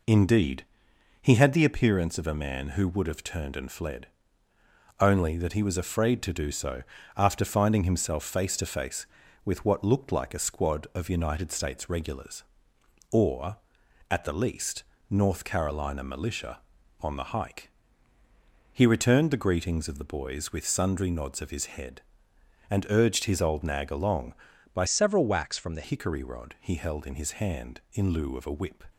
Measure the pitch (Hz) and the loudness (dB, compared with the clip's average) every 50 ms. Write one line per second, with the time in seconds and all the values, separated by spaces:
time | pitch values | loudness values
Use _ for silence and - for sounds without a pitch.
0 | _ - 110 104 98 90 117 113 82 69 65 - - _ _ _ _ _ _ _ | _ 6 6 6 8 8 6 4 4 2 -2 -6 -12 _ _ _ _ _ _ _
1 | _ _ _ _ - - 127 107 143 135 135 170 156 143 - - 123 113 101 92 | _ _ _ _ 4 6 8 8 8 6 6 4 4 4 4 4 2 4 4 4
2 | 85 82 - - 82 82 76 76 73 69 67 65 69 71 69 98 98 90 87 101 | 2 0 -2 -4 -4 -4 -4 -2 -4 -4 -6 -6 -6 -6 -2 0 0 0 0 -2
3 | 90 82 82 - - - - 87 73 71 67 71 65 65 - - 85 76 65 60 | -2 -2 -4 -6 -10 -8 -8 -6 -6 -6 -6 -8 -8 -10 -10 -8 -8 -8 -8 -10
4 | - _ _ _ _ _ _ _ _ _ _ _ _ _ _ _ _ _ _ _ | -14 _ _ _ _ _ _ _ _ _ _ _ _ _ _ _ _ _ _ _
5 | 98 101 98 95 87 80 80 85 87 85 - 104 104 101 85 92 85 - - 113 | 4 6 6 6 4 2 0 -2 -2 -2 0 0 0 0 0 -2 -4 -2 0 2
6 | 110 117 123 - - 98 82 - 76 73 - - - 69 64 64 - _ - - | 2 2 2 0 -2 -6 -4 -4 -4 -4 -4 -4 -6 -6 -6 -8 -12 _ -20 -20
7 | - - - - 98 101 - - 101 - - 104 101 107 110 107 87 90 90 82 | -20 -12 0 4 4 4 4 2 -4 0 4 4 4 6 4 4 4 2 2 0
8 | - - 80 76 - - - 92 95 101 - - 92 - - - 65 65 - - | 0 -2 -4 -4 -4 -4 -2 -2 -2 -2 -2 -4 -6 -4 -4 -6 -6 -6 -8 -12
9 | - _ _ - _ - _ _ _ 101 90 - - 107 98 - - 101 127 139 | -12 _ _ -20 _ -20 _ _ _ -4 -4 0 2 0 2 2 4 2 2 2
10 | - - 90 71 62 - - - - - - - 92 80 76 76 - - _ 92 | 0 -2 -2 -2 -2 -4 -6 -6 -6 -6 -2 0 0 0 0 -2 -6 -6 _ -6
11 | 82 - 90 85 82 78 76 78 87 76 - - - 69 64 - - - 87 85 | -2 0 0 0 0 0 -2 -4 -4 -6 -6 -6 -6 -6 -6 -10 -8 -4 -4 -4
12 | 78 80 69 65 - - - - - _ _ _ _ _ _ _ _ _ _ _ | -4 -6 -8 -10 -12 -16 -16 -18 -18 _ _ _ _ _ _ _ _ _ _ _
13 | _ _ - 113 107 80 64 64 69 90 107 _ _ _ _ _ _ _ _ _ | _ _ 4 4 4 4 2 -2 -6 -8 -8 _ _ _ _ _ _ _ _ _
14 | - _ 90 85 - - 73 87 123 107 - - - - - - - _ _ _ | -4 _ -2 -2 -2 -4 -4 -2 -2 -2 -4 -4 -8 -6 -6 -8 -14 _ _ _
15 | _ _ 101 98 101 98 92 - - - - 90 80 73 71 76 73 71 71 69 | _ _ 2 2 2 2 2 -2 -8 -4 -2 -2 -2 -2 -4 -4 -4 -4 -6 -6
16 | 65 67 65 67 87 120 - - - 60 58 - _ _ _ _ _ _ _ _ | -8 -8 -8 -6 -6 -6 -6 -6 -10 -12 -14 -16 _ _ _ _ _ _ _ _
17 | - 78 71 67 67 - - 113 85 - - - - _ _ _ _ _ _ _ | -6 -6 -4 -6 -8 -6 -4 -6 -6 -6 -10 -20 -20 _ _ _ _ _ _ _
18 | _ _ _ _ _ _ _ _ _ _ _ _ _ _ _ - 127 117 113 110 | _ _ _ _ _ _ _ _ _ _ _ _ _ _ _ 6 6 6 6 4
19 | - 123 123 139 160 156 139 110 - 98 90 85 - 90 85 80 76 - 71 71 | 6 4 6 6 6 2 0 0 2 2 2 2 0 -2 -2 -2 -4 -6 -8 -10
20 | 69 - - 73 65 65 67 73 69 - - 80 - - - - 92 95 95 90 | -10 -8 -8 -8 -6 -8 -8 -8 -8 -6 -8 -6 -4 -4 -2 0 0 0 0 0
21 | 98 90 87 80 71 69 - - 78 - - 69 - - - - 67 62 62 - | 0 -2 -2 -2 -4 -6 -8 -10 -10 -8 -8 -8 -8 -8 -8 -12 -12 -12 -14 -18
22 | _ _ _ _ _ _ _ _ _ _ _ _ _ - 104 98 92 - 104 107 | _ _ _ _ _ _ _ _ _ _ _ _ _ -2 -2 -2 0 4 4 4
23 | 117 113 - - - - 95 82 90 80 78 76 80 78 71 71 71 - 73 71 | 4 4 2 0 0 0 0 2 2 0 0 0 -2 -2 -2 -4 -4 -4 -4 -2
24 | 92 104 98 73 60 62 - _ - - _ _ _ _ _ 90 90 - - - | -2 -2 -2 -2 -4 -8 -16 _ -20 -20 _ _ _ _ _ -2 -2 0 2 2
25 | 208 202 214 196 151 107 101 82 76 - - - - 85 80 78 - - - - | 2 4 4 2 2 2 0 -2 -2 -4 -10 -8 -8 -8 -8 -8 -6 -6 -8 -4
26 | - 95 78 69 64 62 62 60 58 62 - _ _ - 90 78 - 82 76 76 | -2 -4 -4 -4 -6 -8 -10 -12 -12 -16 -18 _ _ -6 -6 -4 -2 -4 -4 -4
27 | - 69 65 65 76 - - - 110 98 80 64 60 60 62 - _ _ - 104 | -6 -8 -8 -8 -8 -8 -6 -4 -4 -4 -4 -4 -8 -12 -16 -18 _ _ -4 0
28 | 98 95 85 80 73 67 64 64 - 78 73 73 95 - - _ - - _ | 0 2 2 0 -2 -4 -6 -6 -6 -8 -6 -4 -6 -8 -8 _ -20 -20 _